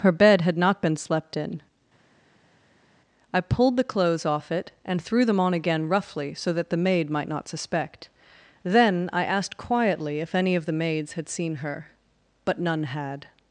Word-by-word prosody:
Her 190 -2 +7
bed 200 +2 +8
had 175 0 +1
not 190 +3 +3
been 160 -3 +1
slept 160 +1 -3
in; 150 +1 -6 1.7
I 185 - +3
pulled 245 +8 +3
the 260 - +3
clothes 170 -7 0
off 150 -1 -2
it 170 +3 -4
and 180 -3 -2
threw 235 +8 +2
them 210 -4 +3
on 185 0 +3
again 160 -1 0
roughly 160 -7 -2
so 175 - -2
that 170 0 -3
the 175 - 0
maid 175 -3 +1
might 150 -1 -2
not 150 -2 -6
suspect. 160 - -5 0.6
Then 185 -3 +4
I 180 0 +1
asked 195 -1 -2
quietly 170 -11 0
if 165 +2 -7
any 185 -1 +3
of 170 - -2
the 165 - -3
maids 155 -1 -2
had 165 -3 -8
seen 165 -3 -4
her; 150 +1 -8 0.6
but - - 0
none 165 -2 -1
had. 140 -1 -7
170 Hz, 180 wpm, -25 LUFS, 155-185 Hz, 1.7 s, bed